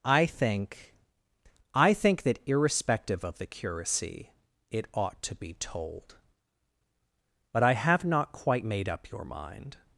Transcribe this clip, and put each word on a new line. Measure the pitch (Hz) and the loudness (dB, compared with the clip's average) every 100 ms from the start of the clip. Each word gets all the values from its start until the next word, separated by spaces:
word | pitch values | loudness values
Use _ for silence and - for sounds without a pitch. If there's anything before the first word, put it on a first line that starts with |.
I | 127 143 | 4 4
think, | 165 - 120 101 98 - - _ _ _ _ _ - _ _ | 2 2 0 0 -4 -10 -20 _ _ _ _ _ -20 _ _
I | 135 170 | 4 6
think | 214 208 190 | 6 4 4
that, | 131 117 | 2 0
irrespective | - 139 147 - - 113 - 92 | 0 2 2 0 0 0 0 -4
of | 90 - | -4 -8
the | |
curacy, | 90 - 98 82 85 - 87 - - _ _ _ _ | -12 -8 -8 -6 -2 -2 -4 -10 -18 _ _ _ _
it | 110 104 | -6 -4
ought | - 98 - | -2 -2 -4
to | - | -10
be | 101 82 | -8 -10
told. | 87 - 87 80 82 - - _ _ _ _ _ _ _ _ _ _ _ _ _ | -10 -8 -6 -6 -10 -16 -20 _ _ _ _ _ _ _ _ _ _ _ _ _
But | 117 | 2
I | 120 | 4
have | 110 151 175 | 4 2 2
not | 175 156 147 | 2 0 -2
quite | - - 123 | -4 0 0
made | 110 101 95 | 0 -4 -4
up | 82 - | -6 -10
your | - | -12
mind." | - 65 73 98 139 - _ | -10 -12 -12 -14 -16 -18 _